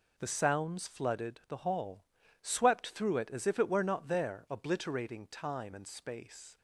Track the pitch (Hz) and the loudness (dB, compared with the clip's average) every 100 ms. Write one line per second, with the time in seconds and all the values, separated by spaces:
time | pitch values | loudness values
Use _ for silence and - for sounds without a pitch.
0 | _ _ 127 - 147 147 160 175 - - | _ _ -4 2 4 4 0 -4 -8 -2
1 | 131 113 117 120 _ 139 180 185 104 95 | 0 0 -4 -8 _ -4 -2 -2 -4 -10
2 | _ _ _ _ - - 247 233 - - | _ _ _ _ -6 6 6 6 -4 -2
3 | 214 143 110 131 196 196 220 190 190 196 | 2 2 0 0 0 2 4 4 2 -2
4 | 143 175 131 98 - 127 147 180 - 135 | 0 0 0 -4 -8 -8 -2 -2 0 -2
5 | 117 110 104 - 135 139 104 98 98 - | -4 -8 -12 -8 -6 -4 -6 -10 -12 -10
6 | - 120 120 - - - | -8 -10 -12 -18 -18 -20